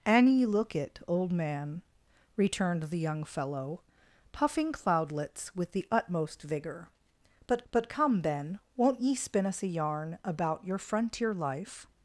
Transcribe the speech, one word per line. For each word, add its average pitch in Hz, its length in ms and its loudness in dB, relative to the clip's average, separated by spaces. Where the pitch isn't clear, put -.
"An' 240 220 8
ye 262 200 6
look 214 280 0
it, 147 320 -4
old 180 240 0
man," 147 520 -4
returned 180 480 0
the 160 140 -6
young 156 260 -2
fellow, 143 580 -6
puffing 311 400 0
cloudlets 160 840 -2
with 175 180 -4
the 190 180 -4
utmost 175 500 -2
vigour; 151 480 -8
"but 240 240 0
but - 200 0
come, 262 320 2
Ben, 151 380 -2
won't 254 260 4
ye 262 140 2
spin 196 300 0
us 190 160 -4
a 196 60 -2
yarn 156 560 -2
about 165 420 -2
your 185 120 -2
frontier 226 560 -2
life?" 156 540 -6